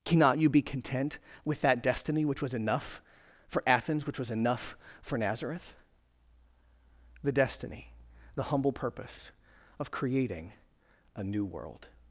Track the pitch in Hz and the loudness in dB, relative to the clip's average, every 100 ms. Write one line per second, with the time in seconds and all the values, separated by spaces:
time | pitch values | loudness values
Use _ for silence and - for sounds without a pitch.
0 | - 170 143 135 156 143 135 131 - 131 | 4 6 6 6 6 6 4 -6 -4 -2
1 | 143 - - - 151 147 143 123 127 120 | -2 -6 -16 -8 -6 2 4 4 2 0
2 | - 156 151 135 135 120 110 127 - - | -2 0 0 -2 -4 -2 0 -2 -4 -14
3 | _ - - _ _ - - 123 - 151 | _ -20 -20 _ _ -2 4 2 2 -2
4 | 147 139 117 113 117 120 - - - - | -2 -6 -4 0 0 0 -6 -14 -20 -20
5 | - 127 104 110 127 170 - - _ _ | -6 -2 0 -2 -6 -8 -12 -20 _ _
6 | _ _ _ _ _ _ _ _ _ - | _ _ _ _ _ _ _ _ _ -20
7 | - - 143 131 131 - - 110 - - | -20 -6 -2 2 0 -2 -10 -12 -16 -20
8 | - - - - 131 143 135 123 123 - | -20 -20 -12 -8 -2 0 0 -2 -6 -8
9 | - - - _ _ - - - 143 - | -14 -14 -16 _ _ -20 -20 -12 -10 -4
10 | 135 135 123 85 87 - _ _ _ _ | -2 0 -2 -6 -12 -18 _ _ _ _
11 | _ - 98 104 101 85 78 - - - | _ -8 -4 -2 -4 -6 -12 -14 -20 -20
12 | - | -20